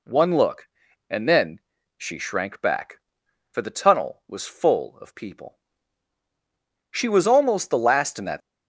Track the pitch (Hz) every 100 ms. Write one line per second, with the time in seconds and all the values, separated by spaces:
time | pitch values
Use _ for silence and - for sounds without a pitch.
0 | - 127 175 165 101 - _ _ _ _
1 | _ 104 117 165 85 80 _ _ _ _
2 | - 82 - 95 98 - 92 69 - -
3 | _ _ _ _ _ - 101 - 196 160
4 | 71 - _ 98 - - 165 95 58 _
5 | - - 101 82 69 _ _ _ _ _
6 | _ _ _ _ _ _ _ _ _ -
7 | 240 202 190 269 277 202 - 127 117 139
8 | 143 - 92 76 _ _